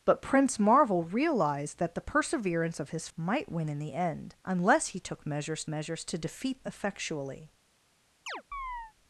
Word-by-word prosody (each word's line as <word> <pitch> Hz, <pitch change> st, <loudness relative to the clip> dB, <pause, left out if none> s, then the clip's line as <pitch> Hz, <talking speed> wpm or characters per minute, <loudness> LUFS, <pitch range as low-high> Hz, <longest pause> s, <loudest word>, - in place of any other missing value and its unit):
But -, -, +4 dB
Prince 270 Hz, -2 st, +4 dB
Marvel 210 Hz, -, +7 dB
realized 165 Hz, -, +1 dB
that 170 Hz, -2 st, -2 dB
the -, -, -5 dB
perseverance 185 Hz, -, 0 dB
of 155 Hz, -, -6 dB
his 160 Hz, -1 st, -6 dB
might 170 Hz, +3 st, -1 dB
win 160 Hz, -2 st, -3 dB
in 145 Hz, -1 st, -5 dB
the 150 Hz, +1 st, -7 dB
end, 180 Hz, +3 st, -3 dB
unless 190 Hz, -, +4 dB
he 190 Hz, -, -8 dB
took 160 Hz, -3 st, -10 dB
measures 150 Hz, +1 st, -4 dB
measures 155 Hz, +1 st, -5 dB
to 185 Hz, -, -5 dB
defeat 260 Hz, -, -6 dB
effectually. 160 Hz, -8 st, -6 dB
170 Hz, 145 wpm, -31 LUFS, 155-210 Hz, -, Marvel